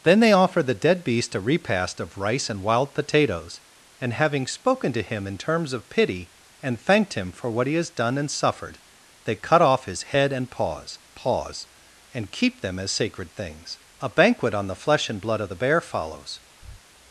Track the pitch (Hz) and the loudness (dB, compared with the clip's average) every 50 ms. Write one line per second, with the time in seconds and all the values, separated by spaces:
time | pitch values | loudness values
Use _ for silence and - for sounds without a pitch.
0 | - 160 185 220 233 220 202 185 185 180 - 180 147 127 120 95 - 151 185 180 | 6 6 6 8 8 8 8 6 6 4 2 0 0 0 -2 2 2 2 2 2
1 | 170 139 117 120 117 - - 110 92 117 156 175 - - 107 92 90 - - - | 0 0 0 0 0 -2 -4 -4 0 0 0 0 0 -2 0 0 0 -2 -4 -10
2 | 107 87 - 98 98 104 120 131 - - 110 98 95 107 113 120 139 143 - - | -10 -10 -6 -4 -2 -2 -2 -2 -4 -6 -6 -4 0 2 2 2 0 -2 -4 -6
3 | 147 - - 151 151 120 92 85 76 85 - - - - - - - _ - _ | -4 2 2 2 4 2 0 -6 -8 -12 -18 -20 -20 -20 -20 -20 -20 _ -12 _
4 | 131 123 117 - 156 151 143 139 131 - - - - 254 262 254 - 165 117 117 | -6 -6 0 0 0 0 0 -2 -4 -4 -8 -2 0 0 0 0 -2 -2 -2 -2
5 | 101 - 117 104 98 98 98 95 - - 160 170 170 135 131 117 - _ - 226 | -4 -4 -6 -6 -6 -8 -8 -6 -4 -2 -2 -2 -2 -4 -6 -8 -10 _ 0 0
6 | 220 - 95 90 90 - - - - - - - - 135 120 113 - - 190 214 | 0 0 0 -8 -10 -14 -20 -20 -20 -20 -20 -10 -6 -6 -6 -2 2 4 4 4
7 | 202 - - - 92 90 87 - - 120 107 117 127 139 151 165 170 - - - | 4 0 -2 -6 -6 -6 -8 -6 -6 -2 0 0 0 0 0 -2 -2 -4 -4 -2
8 | 117 117 131 139 151 143 - - - 127 - - - - 80 - - - - - | -2 0 0 -2 -4 -4 -2 0 0 0 0 -2 -10 -16 -16 -18 -20 -20 -20 -20
9 | - - _ _ - - 110 - - - 160 170 170 139 131 127 - 104 92 - | -20 -20 _ _ -6 -6 -6 -6 2 4 6 6 6 6 4 2 0 -8 -8 -8
10 | - - - 139 139 139 135 127 127 - - - 110 87 78 71 - - - - | -8 -2 0 2 2 2 0 -4 -6 -8 -4 -4 -2 -2 -2 -8 -12 -16 -18 -18
11 | _ - - - - 131 113 85 71 - - - - - - - _ - - - | _ -20 -20 -6 -2 -2 0 0 -2 -6 -10 -14 -16 -16 -20 -20 _ -20 -20 -20
12 | - - - 127 107 95 - - 247 254 - - - 98 92 92 95 98 - - | -20 -12 -10 -10 -10 -8 -4 0 0 0 0 -2 -6 -6 -4 -4 -6 -4 -2 -2
13 | 123 98 - - 87 82 - - 101 80 76 78 82 - - - - - - - | -2 -2 -4 -8 -12 -12 -10 -10 -10 -10 -10 -14 -16 -16 -16 -16 -18 -20 -14 -10
14 | 139 135 - - 170 233 240 - - 117 104 101 101 95 92 - - 156 147 147 | -10 -2 4 6 6 6 4 2 0 -2 0 -2 -4 -4 -8 -4 2 2 2 2
15 | - - 117 98 90 113 110 107 104 85 95 87 127 131 156 170 - - - 104 | 2 -4 -6 -6 -4 -2 -2 -2 -2 -6 -4 -4 0 0 0 0 0 -2 -6 -6
16 | 80 80 78 69 71 - - - - - - - - - - - _ _ _ _ | -6 -6 -10 -14 -14 -16 -16 -16 -18 -20 -20 -20 -20 -18 -18 -18 _ _ _ _
17 | - - | -20 -20